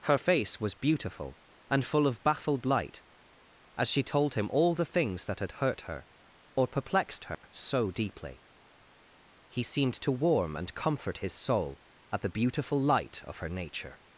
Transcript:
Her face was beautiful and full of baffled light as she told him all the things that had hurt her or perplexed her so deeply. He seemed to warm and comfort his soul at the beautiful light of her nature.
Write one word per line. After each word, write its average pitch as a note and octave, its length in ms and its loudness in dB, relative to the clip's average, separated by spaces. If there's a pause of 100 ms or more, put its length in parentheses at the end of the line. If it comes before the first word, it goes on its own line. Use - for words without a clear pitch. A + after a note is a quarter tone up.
Her C#3+ 120 6
face C#3 460 2
was G#2 180 -2
beautiful F#2 600 -2 (300)
and C3 160 2
full D3+ 220 2
of A#2+ 160 0
baffled D3 420 0
light B2+ 380 -2 (720)
as B2 120 0
she C3+ 140 2
told D3 320 0
him G2+ 160 0
all E3+ 240 4
the E3 100 0
things A2 400 -2
that - 160 -6
had - 220 -4
hurt C3+ 200 0
her D2+ 240 -10 (480)
or C3 140 4
perplexed - 560 -2
her - 260 -10
so A#2 400 0
deeply. E2 500 -6 (1080)
He B2 140 -4
seemed C3 320 2
to - 180 0
warm B2 420 2
and F2 200 -6
comfort C#3+ 440 -2
his F#2+ 140 -2
soul E2+ 480 0 (320)
at G2+ 80 -2
the G2+ 80 -2
beautiful B2+ 520 0
light C3+ 440 0
of - 140 -12
her E2+ 100 -6
nature. E2 500 -8 (180)